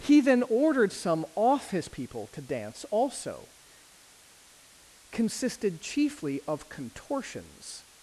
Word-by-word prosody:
He 295 0 +9
then 260 -3 +6
ordered 240 -3 +4
some 165 -4 -1
off 245 +6 +3
his 175 -6 -3
people 120 -6 -10
to 155 - -13
dance 120 -4 -7
also, 245 +4 -2 1.6
consisted 220 -5 -2
chiefly 280 - -1
of 150 0 -5
contortions. 240 - -9
215 Hz, 105 wpm, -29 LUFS, -, 1.6 s, He